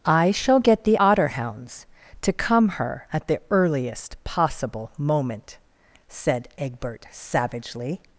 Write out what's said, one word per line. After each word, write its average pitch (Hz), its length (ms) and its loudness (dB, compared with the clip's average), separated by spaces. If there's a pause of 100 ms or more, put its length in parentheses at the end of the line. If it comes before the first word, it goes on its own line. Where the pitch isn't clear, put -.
"I 165 260 4
shall 262 280 4
get 226 240 4
the 220 140 4
otter 196 320 4
hounds 120 560 -8 (360)
to 190 120 0
come 226 380 2
her - 420 -6
at - 160 -4
the 156 120 0 (100)
earliest 156 720 0
possible 131 760 -4
moment," 143 600 -2 (500)
said 127 400 -4 (100)
Egbert 123 540 -10
savagely. 123 880 -6 (180)